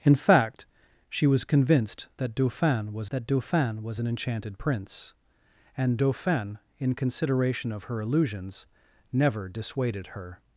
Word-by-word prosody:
In 145 -2 +9
fact, 130 -4 +5 0.4
she 150 - +2
was 135 -2 +4
convinced 135 -6 +3
that 125 -4 -4
Dauphin 125 -3 +1
was 110 -1 -7
that 130 -2 -4
Dauphin 130 -3 0
was 115 +1 -6
an 120 - -1
enchanted 115 -4 -4
prince, 110 -7 -4 0.6
and 125 -3 +1
Dauphin, 135 - 0 0.2
in 130 -2 0
consideration 130 -2 0
of 105 -2 -9
her 120 -3 -5
illusions, 105 - -2 0.5
never 125 -8 +1
dissuaded 110 0 -4
her. 90 -2 -13
120 Hz, 135 wpm, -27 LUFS, 110-135 Hz, 0.6 s, In